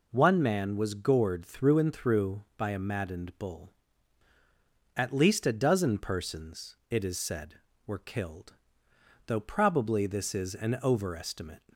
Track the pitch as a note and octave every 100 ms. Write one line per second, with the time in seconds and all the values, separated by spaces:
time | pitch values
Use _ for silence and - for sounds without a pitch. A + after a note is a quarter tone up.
0 | _ A#2 D#3+ F#3 C3 G#2 G2 G2+ G#2+ G#2
1 | G#2 C3 G#2 F2+ F2 - C3+ D#3 D#3 -
2 | B2+ A2 G2 G2 - - G#2 G2 G2 G2+
3 | G2 F2+ F2 _ G2 E2+ E2+ _ _ _
4 | _ _ _ _ _ _ _ _ _ -
5 | B2 C3+ F3 G#3+ C#3+ A2 C3+ F#3 D#3+ G#2
6 | - F#2 - D#2 D#2+ E2 - - _ A#2
7 | F#2+ F2+ - D#2+ D2+ - _ _ - G2+
8 | - B2 F2 D#2+ - _ _ _ _ _
9 | _ _ - A2 - - G#3 E3 A2 A2
10 | G2+ G2+ - G2+ F#2 G#2 A2 B2+ C3+ A#2+
11 | G2 - - - D#2 D2+ _